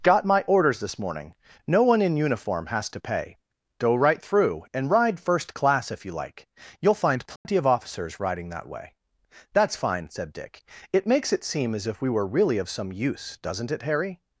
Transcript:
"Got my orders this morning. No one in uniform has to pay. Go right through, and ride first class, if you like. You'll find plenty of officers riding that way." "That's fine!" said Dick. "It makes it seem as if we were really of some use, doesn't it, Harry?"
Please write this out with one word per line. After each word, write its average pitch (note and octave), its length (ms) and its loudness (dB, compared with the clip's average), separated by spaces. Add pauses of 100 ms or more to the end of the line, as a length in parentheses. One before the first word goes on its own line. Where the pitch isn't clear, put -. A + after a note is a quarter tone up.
"Got F#3 220 6
my G3 220 4
orders E3 320 4
this - 180 -6
morning. E2 380 -6 (320)
No F#3 160 4
one A#3 180 4
in E3+ 160 2
uniform A2 560 -2
has G#2+ 160 -4
to - 100 -12
pay. F#2 380 -6 (400)
Go A#2+ 160 2
right C#3+ 260 4
through, C#3+ 440 0 (100)
and C3 160 -2
ride A3 300 2
first - 340 -2
class, C#3 380 0
if - 140 -10
you F#2 60 -8
like. C#2+ 360 -10 (320)
You'll G3+ 160 4
find C3+ 320 0
plenty - 280 -8
of D#3 120 2
officers G#2 520 -2
riding F2+ 300 -4
that E2 180 -10
way." - 280 -12 (580)
"That's G#3 220 2
fine!" F2+ 340 -4
said D#2+ 240 -10
Dick. - 300 -14 (280)
"It - 140 2
makes B3+ 260 2
it - 120 0
seem A#2+ 320 -2
as G2+ 100 -6
if A2 160 -4
we C3 80 0
were G#2+ 160 0
really C3 320 0
of F#2 100 -2
some G2 240 -6
use, G#2+ 520 -6
doesn't F#2+ 260 -6
it, D3+ 140 -6
Harry?" D#3 380 -4 (180)